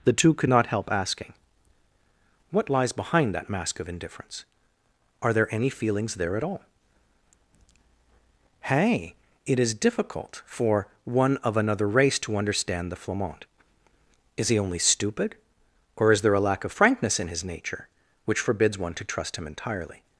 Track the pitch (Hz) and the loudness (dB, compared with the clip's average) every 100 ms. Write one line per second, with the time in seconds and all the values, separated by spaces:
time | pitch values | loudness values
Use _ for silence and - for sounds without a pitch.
0 | - 120 160 156 123 123 117 110 - 104 | 2 6 4 4 4 4 4 -2 0 -2
1 | 95 - - - _ _ _ _ _ _ | -2 -6 -10 -18 _ _ _ _ _ _
2 | _ _ _ _ _ 180 - 135 127 - | _ _ _ _ _ -2 2 0 0 -2
3 | 98 165 123 85 - 98 85 - 87 87 | 0 2 2 -2 -4 -6 -6 -8 -8 -8
4 | 82 - - - - _ _ _ _ _ | -10 -14 -16 -16 -16 _ _ _ _ _
5 | _ _ 120 110 110 110 131 - 110 104 | _ _ 0 2 2 0 -2 -2 -2 -2
6 | 110 - 85 104 170 196 _ _ _ _ | -4 -4 -4 -2 -4 -8 _ _ _ _
7 | _ _ _ _ _ _ _ _ _ _ | _ _ _ _ _ _ _ _ _ _
8 | _ _ _ _ _ _ - 135 214 165 | _ _ _ _ _ _ -2 2 2 0
9 | 82 - _ _ - 127 120 107 233 - | -4 -18 _ _ -2 0 0 2 0 0
10 | - - - - - - 117 104 101 _ | -6 -8 -10 -16 -18 -2 2 2 0 _
11 | - 123 131 139 120 107 107 101 104 117 | -2 2 2 2 2 2 0 0 2 4
12 | 139 - - 104 104 101 - 87 87 85 | 4 2 -2 -2 0 -2 -2 -4 -4 -8
13 | - 95 92 73 - _ _ _ _ _ | -6 -6 -6 -8 -20 _ _ _ _ _
14 | _ _ _ - 113 110 98 87 - - | _ _ _ -6 0 2 0 0 0 2
15 | 104 107 214 - _ _ _ _ _ - | -2 -2 -4 -6 _ _ _ _ _ 2
16 | 110 104 107 101 101 95 95 - 214 262 | 4 6 6 4 2 0 -4 4 4 4
17 | 110 - 90 85 92 82 - - - _ | -2 -2 -4 -8 -8 -10 -12 -12 -16 _
18 | _ _ - 104 - 104 110 101 85 82 | _ _ -4 -2 -2 2 0 0 -6 -6
19 | - - 87 - 78 78 123 101 80 - | -8 -8 -8 -10 -12 -10 -8 -8 -8 -16
20 | _ | _